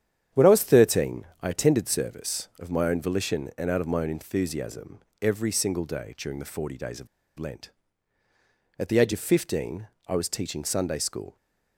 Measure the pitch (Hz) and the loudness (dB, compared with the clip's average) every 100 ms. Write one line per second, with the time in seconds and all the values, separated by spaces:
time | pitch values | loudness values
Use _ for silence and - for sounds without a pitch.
0 | _ _ _ - 170 214 - 131 110 98 | _ _ _ 6 8 8 8 8 8 4
1 | 69 60 - _ 92 87 151 131 - - | 0 -6 -14 _ -6 2 4 4 0 -4
2 | 60 - - - - - 87 85 85 87 | -4 -6 -8 -8 -10 -16 -4 0 0 0
3 | 92 95 - 82 67 - 87 90 82 85 | -2 -2 -2 -4 -6 -6 -2 -2 -2 -2
4 | 80 78 - 98 90 78 58 55 50 - | -2 -6 -4 -4 -2 -4 -8 -12 -16 -20
5 | _ _ 107 104 113 - 104 87 80 76 | _ _ -2 0 -2 -2 -2 -2 -4 -6
6 | 55 - 73 69 69 - 76 65 64 60 | -8 -10 -8 -8 -8 -8 -8 -8 -10 -12
7 | 64 _ _ - 78 62 - _ _ _ | -16 _ _ -12 -12 -12 -18 _ _ _
8 | _ _ _ _ _ _ _ - 90 113 | _ _ _ _ _ _ _ -10 0 4
9 | 113 104 - - - 82 60 85 110 _ | 4 0 2 0 2 -4 -4 -8 -12 _
10 | - 90 85 - 90 76 73 98 90 76 | -4 -4 -2 -6 -6 -6 -4 -2 -2 -4
11 | - - 50 _ _ _ _ | -6 -8 -12 _ _ _ _